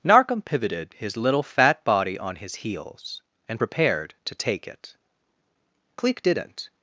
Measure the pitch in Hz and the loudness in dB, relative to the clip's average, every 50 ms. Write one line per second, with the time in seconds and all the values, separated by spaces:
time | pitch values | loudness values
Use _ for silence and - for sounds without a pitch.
0 | - 165 208 247 262 - 247 220 - - 156 127 113 98 85 85 80 - - - | 6 8 8 8 8 4 -4 -6 -4 -4 -4 -2 -2 -2 -4 -4 -8 -10 -12 -10
1 | 113 104 - 113 113 131 139 143 139 - - - 127 139 156 _ _ - 107 98 | -10 -8 -6 -2 0 2 2 0 -2 -2 2 4 4 4 4 _ _ 2 2 2
2 | 95 95 92 - - 95 92 - 104 95 - - - 110 98 80 - - - - | 2 -2 -6 -8 -8 -10 -10 -10 -12 -14 -14 -10 -8 -8 -8 -8 -10 -14 -16 -18
3 | - - - - _ _ _ _ _ - 113 113 120 - - - 160 135 90 78 | -16 -16 -16 -16 _ _ _ _ _ -12 -4 -4 -4 -4 0 0 2 2 2 -2
4 | 78 - - _ _ - - - - 123 104 87 - - - _ - - _ _ | -4 -10 -16 _ _ -14 -12 -6 -4 -4 -4 -4 -8 -16 -18 _ -20 -20 _ _
5 | _ _ _ _ _ _ _ _ _ _ _ _ _ _ _ _ _ _ _ - | _ _ _ _ _ _ _ _ _ _ _ _ _ _ _ _ _ _ _ -2
6 | - 247 247 - - 180 170 117 - - _ - - - _ _ | -2 -2 -2 0 0 0 0 0 -4 -10 _ -20 -20 -20 _ _